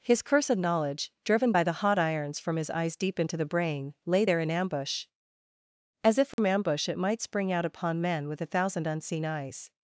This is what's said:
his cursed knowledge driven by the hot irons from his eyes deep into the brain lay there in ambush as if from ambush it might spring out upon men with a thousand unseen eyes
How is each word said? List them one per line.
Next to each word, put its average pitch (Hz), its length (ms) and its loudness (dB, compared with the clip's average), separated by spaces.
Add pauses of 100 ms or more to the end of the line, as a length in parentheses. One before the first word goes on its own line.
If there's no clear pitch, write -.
his 240 200 4
cursed 277 340 2
knowledge 165 560 -2 (120)
driven 226 280 4
by 175 140 4
the 165 180 -2
hot 202 160 4
irons 156 400 0
from 165 160 -2
his 160 160 -2
eyes 165 240 -2
deep 190 240 -2
into 170 180 -2
the 160 80 0
brain 147 500 -2 (100)
lay 185 200 4
there 180 180 4
in 160 100 0
ambush 165 560 -2 (1000)
as 226 140 4
if 277 100 4
from - 160 -2
ambush 190 420 0
it 170 120 -4
might 196 240 -2
spring 196 280 -4
out 175 140 0
upon 165 380 -2
men 165 260 -2
with 151 140 -6
a 160 100 -6
thousand 180 340 -2
unseen 156 380 -4
eyes 156 460 -8 (200)